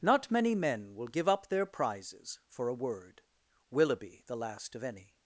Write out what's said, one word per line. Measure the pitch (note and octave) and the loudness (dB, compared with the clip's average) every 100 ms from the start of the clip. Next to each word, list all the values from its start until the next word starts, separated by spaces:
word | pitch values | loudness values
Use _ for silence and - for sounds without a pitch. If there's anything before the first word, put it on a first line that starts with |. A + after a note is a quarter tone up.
"Not | F3+ C4+ - | 6 4 4
many | A#3 A#3 | 2 2
men | G#3+ D#3+ A2+ G2+ | 2 2 0 -6
will | G2+ A#2+ | -8 -4
give | D#3+ E3+ | 2 4
up | G3 - | 2 2
their | F#3+ | -2
prizes | G3 - B2+ G2+ F#2 F#2 - - _ | -2 0 -2 -2 -10 -16 -16 -16 _
for | - A#2+ | -4 -4
a | |
word, | B2 B2+ G2+ F2+ - _ _ _ _ _ | -2 -4 -4 -10 -20 _ _ _ _ _
Willoughby | C3+ D#3 A2+ F#2+ - - | 2 4 2 -4 -16 -10
the | |
last | A#2+ A2+ G#2 - | -6 -6 -8 -12
of | F#2+ | -8
any." | B2 F#2+ G2+ _ | -8 -10 -18 _